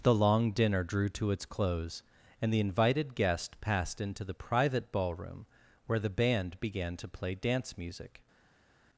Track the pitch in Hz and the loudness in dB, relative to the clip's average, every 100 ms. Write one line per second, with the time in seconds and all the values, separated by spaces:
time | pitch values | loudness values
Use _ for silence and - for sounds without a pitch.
0 | 127 110 104 110 113 101 110 95 87 101 | 6 6 6 6 4 2 2 2 0 0
1 | 101 - 107 98 - - 95 85 82 - | 0 0 0 0 -4 -2 0 0 -4 -10
2 | _ _ - _ 110 110 101 92 117 135 | _ _ -20 _ 0 2 2 2 2 2
3 | 143 123 95 87 - - - 98 85 - | -4 0 2 2 -4 -8 -2 0 -2 -4
4 | 101 95 98 90 - 120 143 127 101 101 | -6 -6 -8 -8 -2 2 2 0 -2 -2
5 | 92 87 90 87 110 _ _ _ - 113 | -2 -4 -10 -14 -16 _ _ _ -4 -2
6 | 101 95 120 113 90 92 113 95 87 87 | -2 0 2 2 -2 -6 -6 -2 -4 -6
7 | 90 - 92 95 117 127 - - 87 - | -10 -6 -6 -2 -2 -2 -4 -10 -10 -10
8 | - - _ _ _ _ _ _ _ | -14 -18 _ _ _ _ _ _ _